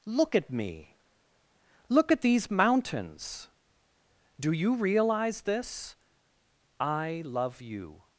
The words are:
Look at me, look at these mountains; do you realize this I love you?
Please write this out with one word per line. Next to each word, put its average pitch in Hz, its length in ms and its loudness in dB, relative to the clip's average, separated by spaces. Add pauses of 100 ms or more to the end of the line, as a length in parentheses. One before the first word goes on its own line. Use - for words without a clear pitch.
Look 262 280 2
at 175 180 2
me, 95 440 -6 (920)
look 311 240 4
at - 120 2
these 240 280 2
mountains; 190 1000 0 (880)
do 151 120 0
you 185 240 2
realize 220 680 2
this - 540 -4 (840)
I 160 460 -2
love 127 340 -4
you? 98 440 -10 (140)